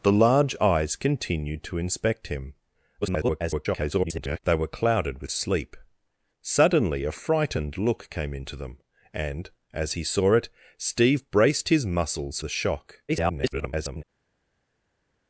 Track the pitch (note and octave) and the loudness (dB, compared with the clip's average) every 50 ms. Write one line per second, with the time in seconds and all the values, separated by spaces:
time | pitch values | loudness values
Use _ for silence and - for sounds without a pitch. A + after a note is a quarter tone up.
0 | - G2+ G2+ G#2 A2 A#2 B2+ C#3+ D3 C3+ - - - G2+ F2 D#2 D#2 D2+ - - | 4 4 6 6 6 6 6 4 4 2 0 2 4 4 4 4 2 0 -4 -2
1 | - C#3 D3 C#3 - - F2 D#2 D2+ D2 D2+ D2+ - - F#2 E2+ F2 F2 - - | 0 0 0 0 -2 -2 -2 -2 0 -4 -4 -6 -6 -6 -4 -2 -2 -2 -4 0
2 | - A2 G#2+ _ - - - C#2 C2+ C#2 C2+ _ _ _ _ _ _ _ _ _ | 0 -2 -2 _ -6 -8 -8 -6 -8 -10 -14 _ _ _ _ _ _ _ _ _
3 | - F#2+ F2+ D#2 D#2 D#2+ D#2 - E2+ E2 D#2 D2+ - - F#2+ - D#2 D2+ - F#2+ | -2 0 0 0 2 0 0 0 -2 -2 -2 -2 -2 -2 -2 0 -2 -2 0 0
4 | F2+ E2+ D2+ D2 C2 - D2 - _ F2+ E2+ D#2 D#2+ D#2 - - - A#2 A#2 G#2 | -2 0 -2 -4 -4 -4 -6 -2 _ 0 2 2 0 -4 -4 0 0 2 2 2
5 | D#2 D#2 C2 C2+ C#2+ C#2+ - - - F#2+ G2 E2 C2+ _ - - - _ _ _ | 0 -2 -6 -8 -10 -8 -8 -6 -2 -2 -2 -2 -2 _ -14 -20 -20 _ _ _
6 | _ _ _ _ _ _ _ _ _ - - - D3+ F3+ F3+ D#3 A2+ E2 C#2+ C#2 | _ _ _ _ _ _ _ _ _ -4 2 4 4 4 4 2 2 2 0 -2
7 | C#2 D2+ - - - - D#3+ D#3 D#3 - - F#2 D2 D2 D2 F2 G2+ A#2+ A2 _ | -2 -4 -6 -6 -2 0 0 0 0 0 -2 -4 -4 -4 -4 -2 0 0 0 _
8 | - _ - F2 D2+ D2 C#2+ C#2 C2+ - - C2+ C#2 B1+ A#1+ _ _ _ _ _ | -6 _ -6 -6 -4 -4 -6 -8 -8 -10 -10 -10 -12 -12 -12 _ _ _ _ _
9 | _ _ - - D#2 D2 C#2+ D2+ F2+ - _ _ _ _ - - D#2+ D#2 - E2+ | _ _ -8 -6 -4 -4 -4 -6 -8 -10 _ _ _ _ -6 -4 -4 -4 -4 -6
10 | D#2 - - G2+ F#2 F#2+ G#2+ A#2 - - _ _ - - _ _ - - - - | -6 -2 0 2 4 6 4 4 2 -2 _ _ -20 -20 _ _ -8 -6 2 4
11 | A#2+ B2+ C#3+ C#3 _ _ - G2+ A2 C#3 D3+ - - - D#3+ D#3 B2+ F#2+ F2 F2 | 4 4 4 2 _ _ 4 4 4 4 4 0 0 2 2 2 2 0 0 0
12 | E2 D#2+ - D#2+ D2 C#2+ C#2+ - - D2+ - - - G2+ E2 D2 _ - - _ | 0 -2 -4 -6 -6 -6 -6 -8 -8 -6 -6 -2 -2 -2 -2 -2 _ -18 -20 _
13 | _ - D#3+ - E2+ - E2+ C#2+ - - - - - - D2+ D#2 C#2+ C#2+ C2 D#2+ | _ -4 -2 0 0 -2 0 0 -2 -2 -2 -4 -6 -4 -4 -4 -4 -4 -8 -10
14 | D2 _ _ _ _ _ _ _ _ _ _ _ _ _ _ _ _ _ _ _ | -12 _ _ _ _ _ _ _ _ _ _ _ _ _ _ _ _ _ _ _
15 | _ _ _ _ _ | _ _ _ _ _